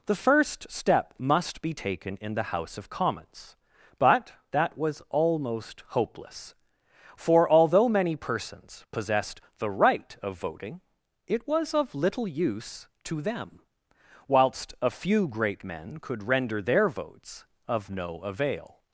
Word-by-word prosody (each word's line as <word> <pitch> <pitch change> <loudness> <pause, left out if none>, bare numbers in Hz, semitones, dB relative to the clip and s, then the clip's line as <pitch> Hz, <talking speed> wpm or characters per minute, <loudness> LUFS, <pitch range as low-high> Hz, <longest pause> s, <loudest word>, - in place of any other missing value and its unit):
The 210 - +2
first 280 +9 +3
step - - +2
must 150 +6 +1
be 160 0 -3
taken 100 - -6
in 105 +2 -8
the 110 -1 -3
House 85 -2 -5
of - - -12
Commons, - - -4 0.4
but - - +5 0.2
that - - +1
was 155 +1 -3
almost 145 -8 -1
hopeless; - - -5 0.6
for 165 0 +5
although 165 +8 +7
many 190 -8 +2
persons 145 - -7
possessed 105 -2 -3 0.2
the - - -2
right - - +3
of 95 -3 -6
voting, 165 - -8 0.5
it 225 +7 -2
was 315 +1 0
of 295 -4 +1
little 195 - -1
use 145 - -4 0.2
to 160 -3 -5
them; 215 +8 -6 0.7
whilst 130 -1 +3
a 125 - +3
few 200 - +1
great 110 - -2
men 85 - -11
could 130 -8 -8
render 120 -2 0
their - - +4
votes - - -11 0.2
of 110 -5 -3
no 85 -3 -7
avail. 100 +8 -4
140 Hz, 140 wpm, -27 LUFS, 105-175 Hz, 0.7 s, although